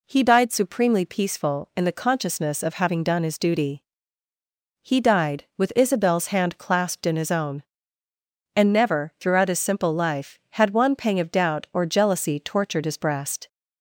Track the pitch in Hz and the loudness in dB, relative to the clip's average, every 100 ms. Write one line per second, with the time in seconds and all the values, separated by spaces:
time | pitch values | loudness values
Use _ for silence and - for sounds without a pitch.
0 | _ 269 247 240 247 - 196 - 240 214 | _ 2 6 4 4 -2 -4 0 2 2
1 | 175 - 196 - 156 143 165 - 180 - | 0 -2 -4 -2 -4 -4 -6 -2 -2 -2
2 | 240 262 180 - 151 147 160 - 180 165 | -2 -2 -4 -4 -4 -2 -6 -2 -2 0
3 | 165 170 160 156 175 165 143 143 _ _ | 0 0 -2 -2 -2 0 -2 -4 _ _
4 | _ _ _ _ _ _ _ _ - 262 | _ _ _ _ _ _ _ _ -2 2
5 | 233 196 156 143 _ - 190 - 254 247 | 4 2 0 -4 _ -4 0 2 2 2
6 | 190 170 - 202 180 - - 180 180 - | 2 0 0 -2 -2 -4 -2 -2 -2 -4
7 | 175 160 156 170 151 139 - _ _ _ | -2 -2 -2 -2 -2 -8 -12 _ _ _
8 | _ _ _ _ _ - 208 208 233 156 | _ _ _ _ _ 2 4 4 2 0
9 | 151 _ 180 185 190 175 - 196 175 156 | -4 _ 0 2 2 0 -2 0 0 0
10 | 165 143 139 - _ - 214 214 262 269 | -2 -4 -8 -20 _ 0 2 4 2 0
11 | 226 190 165 190 175 151 - 180 170 196 | 0 0 0 0 0 -2 -4 -4 0 2
12 | 208 180 - 147 - 202 202 165 156 - | 2 0 -2 -4 -4 -4 -2 -4 -4 -4
13 | 156 143 143 - - _ _ _ | -4 -4 -6 -10 -12 _ _ _